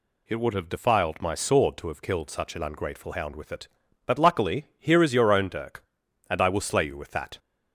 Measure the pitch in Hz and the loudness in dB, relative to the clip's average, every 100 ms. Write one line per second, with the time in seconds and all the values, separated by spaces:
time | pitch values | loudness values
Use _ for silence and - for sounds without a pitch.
0 | _ _ _ 113 117 101 82 - 120 110 | _ _ _ -2 0 -2 -6 -2 2 4
1 | 82 - 85 76 - 139 98 73 85 78 | 2 -2 -6 -4 2 4 4 -2 -10 -8
2 | - 90 78 - 80 85 76 76 78 73 | -4 -4 -4 -8 -8 -6 -8 -6 -8 -8
3 | 87 87 76 73 - 85 - _ _ _ | -10 -8 -8 -10 -14 -14 -14 _ _ _
4 | - 127 165 - 95 110 - _ - 170 | -6 2 2 4 -2 -4 -8 _ 2 4
5 | 165 123 110 101 95 78 69 - _ _ | 4 4 6 4 2 -6 -12 -18 _ _
6 | _ _ _ 90 92 98 - 104 78 69 | _ _ _ 0 2 0 -2 -2 -2 -6
7 | 71 82 65 - _ _ _ | -8 -8 -8 -16 _ _ _